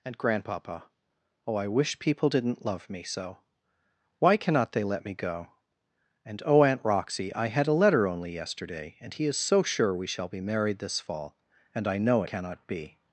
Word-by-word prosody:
and 130 -2 -10
grandpapa, 110 -4 -3 0.6
oh, 115 - -2
I 100 -1 -2
wish 135 +9 +1
people 150 -1 +2
didn't 120 -4 -1
love 95 -5 -5
me 90 -3 -10
so! 95 +1 -7 0.8
Why 180 +6 +7
cannot 150 - +1
they - - 0
let 100 0 -4
me 100 - -7
go? 85 -2 -6 0.8
And 105 -1 -11
oh, 150 -1 +8
Aunt 135 -3 +3
Roxy, 95 -2 -1
I 115 +1 -1
had 145 +6 +1
a 155 - +4
letter 190 - +6
only 85 -1 -6
yesterday, 85 -1 -8
and - - -13
he 155 - -3
is 145 -2 0
so 200 -1 +4
sure 95 - +1
we 90 +1 -6
shall 90 - -4
be 95 +1 -10
married 105 0 -1
this - - -2
fall, 75 -1 -9 0.4
and - - -3
I 95 - 0
know 115 +1 +3
cannot 90 0 -8
be." - - -9
105 Hz, 190 wpm, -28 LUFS, 95-140 Hz, 0.8 s, oh